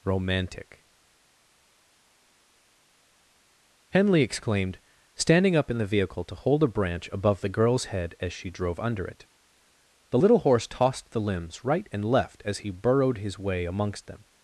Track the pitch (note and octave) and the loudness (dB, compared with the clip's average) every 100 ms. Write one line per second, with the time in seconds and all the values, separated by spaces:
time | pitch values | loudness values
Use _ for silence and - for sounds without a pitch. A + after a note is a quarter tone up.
0 | G2 F#2+ F#2 F#2 F#2 - - - _ _ | 0 -2 0 -2 -2 -10 -18 -20 _ _
1 | _ _ _ _ _ _ _ _ _ _ | _ _ _ _ _ _ _ _ _ _
2 | _ _ _ _ _ _ _ _ _ _ | _ _ _ _ _ _ _ _ _ _
3 | _ _ _ _ _ _ _ _ _ F3+ | _ _ _ _ _ _ _ _ _ 2
4 | G3+ F3 A#2+ - - G2+ F#2 - _ _ | 6 4 4 0 -2 0 -2 -6 _ _
5 | _ - - E3 G3 E3 - A#2 G#2 G#2 | _ -4 4 4 6 2 0 -2 0 2
6 | F#2+ - F2 - C3 D3+ D3 G#2 F#2 F2+ | 2 -4 -10 -4 0 2 2 2 -2 -2
7 | - G2+ G#2 G2+ G2 F2+ A2+ B2+ - F#2+ | -8 0 0 0 -2 0 2 2 -2 -6
8 | E2+ - F2+ - F#2 E2+ F2 E2+ A#2 G#2+ | -6 -6 -8 -8 -12 -6 -4 -2 -4 -4
9 | E2+ - - _ _ _ _ _ _ _ | -8 -12 -20 _ _ _ _ _ _ _
10 | _ B2+ G3 A3+ D3 A#2 - - B2+ - | _ 2 4 4 4 2 0 0 0 0
11 | - A#2 G#2 F2+ E2+ - B2 E3 G#3 G#2 | -8 -4 -2 -4 -6 -8 -4 -4 -4 -6
12 | G#2 B2 - - G#2 G2+ G#2 F#2 A#2 C3+ | 0 0 0 -8 -8 -6 -8 -2 2 2
13 | C3 A2+ G#2 F#2+ G2 F2+ F2 F#2+ G#2 - | 2 -2 -8 -6 -4 -4 -4 -2 -4 -4
14 | - G2 - _ | -16 -20 -20 _